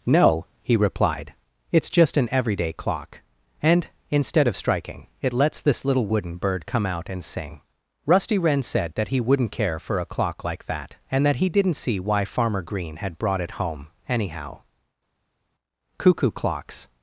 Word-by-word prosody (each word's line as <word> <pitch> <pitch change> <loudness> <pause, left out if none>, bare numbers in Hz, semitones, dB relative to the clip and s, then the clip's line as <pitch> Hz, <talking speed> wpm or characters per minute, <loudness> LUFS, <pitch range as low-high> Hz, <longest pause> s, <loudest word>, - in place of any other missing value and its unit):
"No!" 80 +2 +5
he 120 - +3
replied. 105 -2 0 0.4
"It's 165 - +4
just 165 -4 +5
an 130 -4 +3
everyday 105 -11 0
clock. - - -6 0.4
And, 170 +2 +4 0.2
instead 145 0 +3
of 115 - 0
striking, - - -3
it 130 -2 -1
lets 140 +5 +2
this 145 -3 +1
little 130 -4 +2
wooden 95 -5 -2
bird 95 -3 -2
come 105 -4 -1
out 90 -1 -4
and 90 -2 -6
sing." - - -5 0.4
Rusty 190 +6 +4
Wren 155 -6 +2
said 85 -9 0
that 110 - -1
he 135 -1 +1
wouldn't 125 -2 +2
care 95 -8 -1
for - - -3
a - - -4
clock - - -3
like - - -5
that - - -7 0.2
and 135 +2 +3
that 145 - +3
he 185 0 +1
didn't 190 -1 +3
see 120 -8 0
why 105 +1 +1
Farmer 105 -2 -1
Green 85 -3 -6
had 85 -1 -7
brought 95 -1 0
it 85 - -6
home, 80 -6 -5 0.2
anyhow. 90 - -4 1.4
"Cuckoo 155 - +4
clocks - - -3
110 Hz, 175 wpm, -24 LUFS, 90-140 Hz, 1.4 s, No